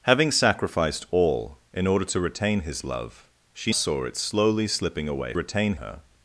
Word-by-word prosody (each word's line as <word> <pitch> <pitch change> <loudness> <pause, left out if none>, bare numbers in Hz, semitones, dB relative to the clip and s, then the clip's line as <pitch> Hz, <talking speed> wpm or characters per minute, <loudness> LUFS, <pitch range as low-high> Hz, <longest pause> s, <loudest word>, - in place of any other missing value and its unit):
Having 145 +5 +6
sacrificed 140 - +2
all 90 0 +1
in 90 - -2
order 95 +1 +2
to 95 0 -1
retain 100 +4 -1
his 75 -6 -7
love, 65 -2 -8 0.3
she - - -1
saw 65 - +1
it 60 - -7
slowly 110 +1 +2
slipping 85 -7 -2
away 70 -4 -5
retain 105 +7 -1
her. - - -13
95 Hz, 165 wpm, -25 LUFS, 75-105 Hz, 0.3 s, Having